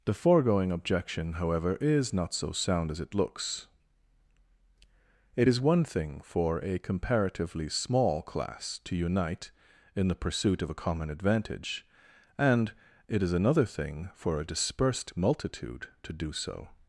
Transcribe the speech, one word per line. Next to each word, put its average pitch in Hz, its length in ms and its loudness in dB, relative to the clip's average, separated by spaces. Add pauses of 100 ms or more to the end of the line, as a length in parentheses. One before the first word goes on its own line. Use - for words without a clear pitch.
The 110 100 2
foregoing 117 560 6
objection, 85 640 -2
however, 82 420 0
is 147 360 2
not 87 220 0
so - 180 -4
sound 85 380 0
as 78 100 -6
it 82 140 -8
looks. - 540 -2 (1700)
It 123 120 6
is 123 140 6
one 165 240 4
thing 76 380 -4
for 82 380 0
a 92 200 -4
comparatively 90 920 -2
small 107 520 0
class - 640 -8
to - 100 -4
unite 87 560 -2 (440)
in 95 120 2
the 87 80 2
pursuit 90 460 0
of 82 100 -4
a 80 60 -8
common 82 340 -4
advantage, 98 800 -2 (500)
and 120 360 2 (340)
it 101 160 0
is 87 100 2
another 117 320 4
thing 76 480 -6
for 80 260 -2
a 78 60 -4
dispersed - 720 -4
multitude 85 720 -2 (140)
to - 80 -12
do 80 220 -6
so. - 360 -10 (200)